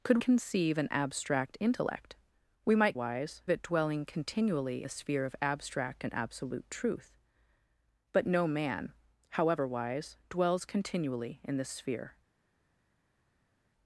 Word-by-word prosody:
Could 250 -2 +6
conceive 225 -10 +4
an 145 - +2
abstract 140 -1 0
intellect, 250 - 0 0.5
we 220 -1 +7
might 210 -6 +6
wise 125 +5 -4
it 170 - +2
dwelling 155 -3 +1
continually 150 - -1
the 135 - -8
sphere 140 0 -1
of 130 - -7
abstract 145 0 -2
and - - -4
absolute - - -5
truth; - - -3 1.0
but - - +5
no 175 -1 +4
man, 150 -3 -1 0.4
however 165 -5 +3
wise, 125 +4 -4
dwells 180 0 +2
continually 150 - -3
in 140 -1 -2
this 135 - -3
sphere. - - -6
150 Hz, 120 wpm, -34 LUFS, 135-180 Hz, 1.0 s, we